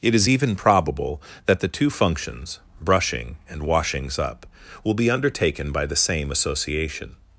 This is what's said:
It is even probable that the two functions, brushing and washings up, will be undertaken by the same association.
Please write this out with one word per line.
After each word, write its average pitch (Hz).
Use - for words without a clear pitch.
It 117
is 107
even 127
probable 71
that 95
the 95
two 143
functions, 80
brushing 80
and 78
washings 76
up, -
will 107
be 117
undertaken 92
by 71
the 73
same 73
association. 76